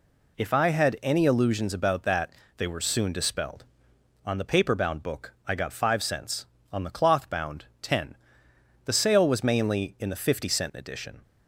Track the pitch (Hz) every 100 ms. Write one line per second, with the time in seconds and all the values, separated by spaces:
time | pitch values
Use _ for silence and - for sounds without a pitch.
0 | _ _ _ - 107 131 165 156 147 117
1 | 131 160 156 123 120 107 107 92 98 92
2 | 101 92 82 - _ - 90 85 - 123
3 | 98 87 - - 71 - - _ _ _
4 | _ _ 101 98 92 170 190 101 87 78
5 | 85 76 - _ - 95 82 - 113 113
6 | - 80 - - - _ _ 101 85 -
7 | 165 151 - 87 78 76 - _ - 113
8 | 76 - _ _ _ _ _ _ - -
9 | 214 208 165 123 123 117 107 104 95 -
10 | 104 92 - 139 90 - 82 - 69 67
11 | - - _ _